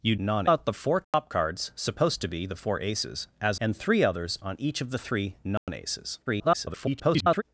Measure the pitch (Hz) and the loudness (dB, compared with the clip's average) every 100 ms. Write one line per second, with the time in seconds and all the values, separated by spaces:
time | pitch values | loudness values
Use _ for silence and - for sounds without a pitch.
0 | 117 104 98 107 98 160 - 107 135 180 | 2 2 2 2 4 2 0 -2 0 0
1 | - 151 - 90 80 90 - - - - | 2 -2 0 0 0 -2 -10 -4 -6 2
2 | 165 - 92 85 95 92 110 98 98 107 | 0 2 -4 -4 -6 -4 -2 -2 -2 -4
3 | - - - _ 107 98 110 107 - 226 | -6 -8 -14 _ -2 2 0 0 2 4
4 | 117 87 85 - 95 95 143 147 123 127 | 4 2 -4 -6 -6 -4 -4 -4 -4 -6
5 | - 110 98 - 95 104 - 65 - - | -2 -2 -2 -4 -4 -4 -4 -8 -8 -8
6 | - - - 104 - - - - 135 139 | -8 -8 -4 0 2 2 0 -4 -4 0
7 | - 160 175 160 - | 2 4 4 2 0